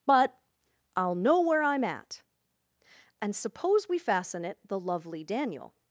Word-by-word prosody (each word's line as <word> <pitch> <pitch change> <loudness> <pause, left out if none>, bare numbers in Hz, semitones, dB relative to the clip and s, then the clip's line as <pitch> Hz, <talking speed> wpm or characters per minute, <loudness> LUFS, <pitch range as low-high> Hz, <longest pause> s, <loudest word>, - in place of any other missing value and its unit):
But, 260 -1 +6 0.6
I'll 180 -1 +1
know 295 - +5
where 315 -3 +4
I'm 285 -3 +2
at." 195 -9 -6 1.0
"And 205 -1 -3
suppose 365 - +1
we 355 -1 0
fasten 180 - -1
it 185 - -8
the 195 -1 -3
lovely 170 -3 -5
Daniel?" 220 - -5
220 Hz, 140 wpm, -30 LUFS, 180-300 Hz, 1.0 s, But